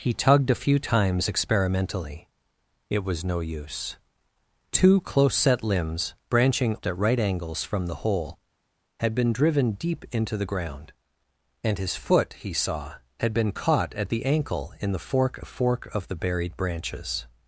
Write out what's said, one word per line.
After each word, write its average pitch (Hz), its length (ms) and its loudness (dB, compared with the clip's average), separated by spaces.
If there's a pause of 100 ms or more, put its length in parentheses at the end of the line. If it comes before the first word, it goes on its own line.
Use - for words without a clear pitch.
He 123 120 0
tugged 135 360 4
a 123 60 4
few 139 240 2
times 95 480 2
experimentally. 92 1000 0 (640)
It 104 140 -2
was 87 200 -2
no 90 160 0
use. 80 580 -8 (720)
Two 185 300 6
close - 340 2
set 127 280 2
limbs, 82 520 -2 (120)
branching 120 580 2
at 92 120 -2
right 113 240 2
angles 87 420 -2
from 95 240 -2
the 82 140 -6
hole, 90 360 -2 (640)
had 113 120 0
been 120 200 2
driven 131 400 2
deep 170 400 -4
into 110 240 0
the 98 80 0
ground 80 480 -6 (680)
and 104 160 0
his 95 200 -4
foot, - 420 2
he 92 140 -6
saw, 76 400 -4 (260)
had 113 140 0
been 107 180 2
caught 117 440 0
at 107 120 -4
the 113 160 -2
ankle 113 560 -2
in 98 140 0
the 87 120 -4
fork 131 400 0
the - 120 -12
fork 123 420 -2
of 101 140 -4
the 92 80 -6
buried 90 400 -2
branches. - 720 -4 (200)